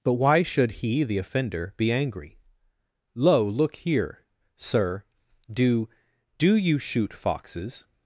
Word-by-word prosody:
But 125 - +2
why 140 +7 +5
should 135 -8 +1
he, 125 +6 0
the 105 -8 -3
offender, 95 -3 -4
be 115 0 +1
angry? 120 - -4 0.7
"Lo 140 +1 +5
look 145 +10 0
here, 165 -6 -3 0.3
sir. 90 +3 -1 0.5
Do 115 -1 +1 0.5
do 175 +7 +5
you 170 -9 +2
shoot 115 -5 -3
foxes? - - -6
125 Hz, 125 wpm, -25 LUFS, 110-150 Hz, 0.7 s, why